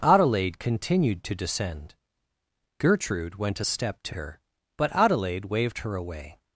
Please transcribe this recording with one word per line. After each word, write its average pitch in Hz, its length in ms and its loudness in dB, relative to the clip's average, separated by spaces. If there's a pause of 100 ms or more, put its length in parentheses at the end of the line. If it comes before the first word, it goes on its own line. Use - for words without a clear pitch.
Adelaide 117 540 4
continued 120 640 0
to - 120 -4
descend. 85 580 -6 (840)
Gertrude 92 560 2
went 101 240 -2
a 104 60 -6
step - 400 -4
to - 120 -8
her, 76 320 -10 (340)
but 147 180 -2
Adelaide 104 520 2
waved 113 340 -2
her 104 160 -6
away. 80 460 -10 (140)